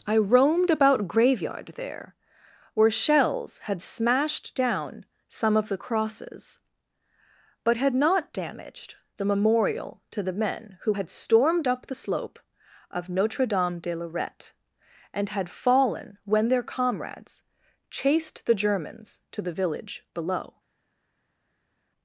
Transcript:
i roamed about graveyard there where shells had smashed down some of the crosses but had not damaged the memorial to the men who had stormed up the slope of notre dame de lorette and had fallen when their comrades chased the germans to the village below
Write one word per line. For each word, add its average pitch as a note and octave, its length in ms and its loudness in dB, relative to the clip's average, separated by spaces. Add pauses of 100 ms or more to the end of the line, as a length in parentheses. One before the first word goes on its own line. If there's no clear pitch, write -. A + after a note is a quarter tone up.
i G#3+ 100 2
roamed C#4 540 4
about C#4 360 4
graveyard A3 680 0
there E2 400 -10 (580)
where A3 160 6
shells G3+ 680 2
had F#3+ 240 -2
smashed B3+ 720 0
down G3+ 500 -2 (220)
some A3 280 0
of G#3+ 140 2
the F#3+ 80 0
crosses - 840 -4 (1080)
but A#3 100 4
had B3 180 0
not D#4 380 2
damaged - 640 -10 (220)
the G3+ 80 -2
memorial G3+ 760 0 (100)
to G3 120 -6
the F3+ 100 -2
men F#3 500 -4
who G#3+ 100 2
had G3 180 -2
stormed C#4+ 580 2
up B3 200 -2
the C4+ 80 -6
slope - 480 -4 (500)
of F3 180 -6
notre G#3 380 0
dame F3+ 320 0
de E3+ 160 -6
lorette E3 580 -8 (600)
and G3+ 180 -2
had F#3+ 180 -2
fallen B3 760 0
when G#3+ 240 2
their B3 160 0
comrades A3+ 800 -6 (440)
chased - 580 -2
the A#3 100 4
germans G3 640 -4 (100)
to - 120 -6
the E3+ 100 -6
village E3+ 600 -4
below F3 420 -4 (1500)